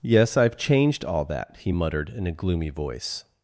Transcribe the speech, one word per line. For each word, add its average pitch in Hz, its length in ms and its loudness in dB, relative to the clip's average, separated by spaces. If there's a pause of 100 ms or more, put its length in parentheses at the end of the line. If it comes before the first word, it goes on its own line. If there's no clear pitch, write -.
'"Yes 113 320 4
I've 120 220 2
changed 143 480 2
all 78 200 -2
that," 71 340 -8
he 95 120 -4
muttered 80 380 -2
in 95 180 -8
a 87 60 -2
gloomy 82 380 -2
voice. 69 560 -10 (180)